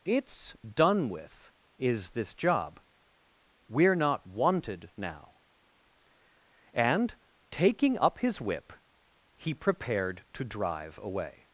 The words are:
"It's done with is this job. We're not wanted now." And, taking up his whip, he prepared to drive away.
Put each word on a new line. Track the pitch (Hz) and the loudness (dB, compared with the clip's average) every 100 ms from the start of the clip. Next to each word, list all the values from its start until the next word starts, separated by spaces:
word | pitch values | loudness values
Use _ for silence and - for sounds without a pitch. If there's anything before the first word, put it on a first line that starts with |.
"It's | - 254 - - - - 113 | 0 -2 -2 -12 -12 -14 -8
done | 104 165 208 131 | 4 4 4 0
with | 82 76 - - _ _ _ | -4 -10 -20 -20 _ _ _
is | 127 113 90 | 0 0 -2
this | 117 107 | -6 -6
job. | - 170 147 76 - _ _ _ _ _ _ _ _ - | -2 0 2 -2 -12 _ _ _ _ _ _ _ _ -4
We're | 117 185 180 | 4 4 4
not | 151 131 95 | 2 0 -4
wanted | 98 147 185 117 90 - - | 2 2 2 -2 -10 -12 -8
now." | 95 76 78 _ _ _ _ _ _ _ _ _ _ _ _ _ _ | -8 -8 -18 _ _ _ _ _ _ _ _ _ _ _ _ _ _
And, | 127 120 165 240 - _ _ _ | 0 2 2 -2 -6 _ _ _
taking | - 180 - 285 254 | 2 2 4 0 4
up | 156 - | 0 2
his | 247 - | -4 -2
whip, | 107 80 - - _ _ _ _ _ _ | -4 -4 -6 -20 _ _ _ _ _ _
he | 160 | -6
prepared | 147 - 180 127 104 92 90 - | -2 -2 -2 -2 -2 -2 -6 -14
to | - | -10
drive | 127 107 92 80 78 - | -8 -2 -2 -4 -8 -10
away. | 101 95 78 - _ | -6 -6 -6 -12 _